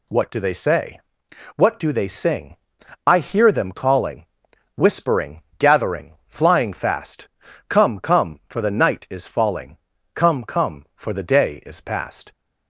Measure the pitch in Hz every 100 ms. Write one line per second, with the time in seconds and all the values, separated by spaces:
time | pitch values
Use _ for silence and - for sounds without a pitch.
0 | _ 113 - 117 95 92 143 160 - -
1 | _ _ _ - - - 202 - 156 117
2 | 101 - 170 123 73 - _ _ - -
3 | - 175 135 196 226 131 95 - 131 135
4 | 90 65 _ _ _ _ _ - 185 -
5 | - 101 73 78 _ _ 143 151 107 82
6 | 76 _ _ - 160 170 113 92 110 76
7 | - - - _ - - _ 202 180 101
8 | - 170 95 76 _ 120 104 104 160 123
9 | - 92 - - 110 85 67 80 _ _
10 | _ - 170 143 113 175 131 73 _ _
11 | - 98 90 139 98 73 - - - 104
12 | - - - _ _ _